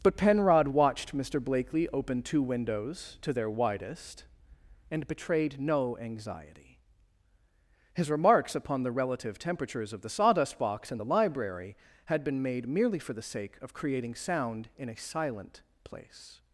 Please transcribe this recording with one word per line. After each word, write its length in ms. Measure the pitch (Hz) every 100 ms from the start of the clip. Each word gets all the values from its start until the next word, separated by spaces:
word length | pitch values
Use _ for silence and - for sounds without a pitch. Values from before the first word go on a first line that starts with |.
But 140 | 196 -
Penrod 520 | 202 214 196 160 143
watched 440 | 139 143 123 -
Mister 260 | 139 131 147
Blakely 480 | 123 131 123 160 170
open 300 | 139 135 123
two 180 | 120 151
windows 760 | 127 123 113 107 117 175 - -
to 120 | -
their 160 | 123 110
widest, 760 | 110 117 98 92 160 - - - - - - - - -
and 180 | 156 143
betrayed 540 | 156 - 165 151 135
no 360 | 143 151 127 120
anxiety. 800 | 113 110 104 85 76 73 71 - _ _ _ _ _ _ _ _ _ _ _
His 160 | - 151
remarks 460 | 151 185 220 -
upon 260 | 147 - 139
the 100 | 127
relative 460 | 120 127 127 117 98
temperatures 560 | 165 175 131 123 104
of 80 | 104
the 80 | 107
sawdust 480 | - 214 180 139 -
box 340 | 110 104 -
and 80 | 120
the 80 | 110
library 720 | 190 214 135 101 90 92 - - _ -
had 180 | 156
been 180 | 147 135
made 260 | 131 123 120
merely 320 | 165 240 180
for 140 | -
the 80 | 110
sake 360 | - 113 101 -
of 120 | 127
creating 420 | - 151 131 120 113
sound 540 | - 170 120 110 110 -
in 100 | 127
a 100 | 113
silent 680 | - 160 151 107 90 - _ _
place. 560 | - - - - - - _